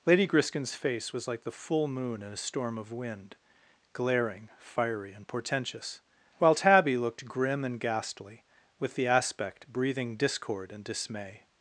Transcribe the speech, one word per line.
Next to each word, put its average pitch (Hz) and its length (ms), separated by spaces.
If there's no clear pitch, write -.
Lady 180 220
Griskin's 147 480
face 123 400
was 123 160
like 120 160
the 117 80
full 156 380
moon 123 340
in 101 80
a 104 60
storm 117 400
of 110 160
wind, 110 420
glaring, 120 640
fiery, 110 540
and 101 160
portentous; - 720
while 160 180
Tabby 156 460
looked 120 260
grim 131 400
and 120 160
ghastly, 110 640
with 131 140
the 127 140
aspect 123 680
breathing 127 420
discord 104 560
and 104 140
dismay. 104 600